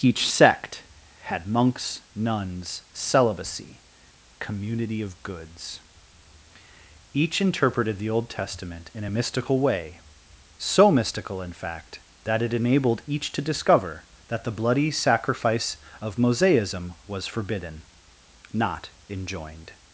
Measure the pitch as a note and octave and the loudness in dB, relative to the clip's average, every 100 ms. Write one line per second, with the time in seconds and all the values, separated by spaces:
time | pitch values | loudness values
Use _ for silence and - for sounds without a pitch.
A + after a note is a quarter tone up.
0 | B2+ A2 - - C#3 - - - - - | 4 2 -2 8 8 8 -10 -16 -20 -20
1 | - - - F#2 F2 A2+ B2 B2 - - | -20 -20 -10 -8 -2 2 2 2 -10 -12
2 | _ G#2 A2+ A2 F#2+ F2+ F2 - - - | _ -4 -2 -2 -4 -8 -10 -14 -14 -10
3 | - C#3 A#2+ F2+ - - - - - - | 2 4 4 0 -8 -10 -14 -20 -20 -20
4 | - _ _ - - G#2 G#2 A#2 A2+ A2 | -20 _ _ -12 -8 -4 -4 -2 -2 -4
5 | G#2 F2+ - F2 D#2+ E2+ - - - - | -6 -8 -12 -12 -14 -14 -14 -14 -20 -20
6 | - - - - - - - - - - | -20 -20 -20 -20 -20 -20 -20 -20 -20 -20
7 | - C3+ D#3+ - G3 - C3 B2 A2 G2 | -6 -2 0 2 0 2 2 2 -2 -2
8 | G#2+ A2+ A#2+ - G2 - F2+ E2+ E2+ A2 | 0 -2 -2 -8 -8 -8 -10 -12 -12 -10
9 | G#2 G#2 A#2+ - - C3+ C3+ G2 D#2+ F2 | -4 -2 -2 -4 0 2 2 0 -4 -16
10 | - - - - - - - - G#3 C#3 | -20 -20 -20 -20 -20 -10 0 6 8 6
11 | A2+ - - F#2+ F2+ E2+ F2 E2 - - | 2 -4 -8 -8 -8 -8 -8 -10 -14 -20
12 | - - - A2+ A#2 A#2 A#2+ C#3 C3 A2+ | -20 -10 -2 0 0 0 2 4 4 0
13 | - D3 - - C#3+ D3 - D#3 F#2 D2 | -2 -6 -4 -6 -4 -2 4 4 4 -12
14 | - - - A2+ A#2+ G#2 A#2 C3 D3+ C#3 | -18 -20 -8 -6 -4 -2 2 2 2 2
15 | - A#2 - B2 A#2 A#2 - - - - | 4 4 2 0 2 0 -2 -10 -18 -10
16 | A2 G2+ A#2+ A#2 F#3+ C#3 G2 F#2 F2 F2 | -8 2 2 4 4 4 2 -6 -10 -12
17 | - G2 - A#2 G2+ G#2 E2+ D#2+ - - | -10 -8 -6 -6 -4 -6 -6 -12 -18 -20
18 | _ _ _ - - A2 G#2+ D#2 - - | _ _ _ -20 -8 -2 -2 -2 -10 -20
19 | - G2 F2+ F2+ D#2 D#2+ D#2+ - - | -12 -10 -8 -8 -10 -14 -18 -20 -20